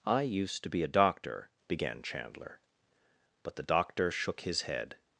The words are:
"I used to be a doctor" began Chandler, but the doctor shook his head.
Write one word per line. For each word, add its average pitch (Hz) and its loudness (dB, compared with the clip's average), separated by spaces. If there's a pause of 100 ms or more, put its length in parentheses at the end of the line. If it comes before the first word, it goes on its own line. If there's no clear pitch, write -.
"I 123 2
used 98 -2
to 95 -6
be 85 0
a 80 0
doctor" 71 4 (180)
began 65 -4
Chandler, - -10 (840)
but - -6
the - -8
doctor 87 2
shook - -4
his 87 -2
head. 62 -6 (240)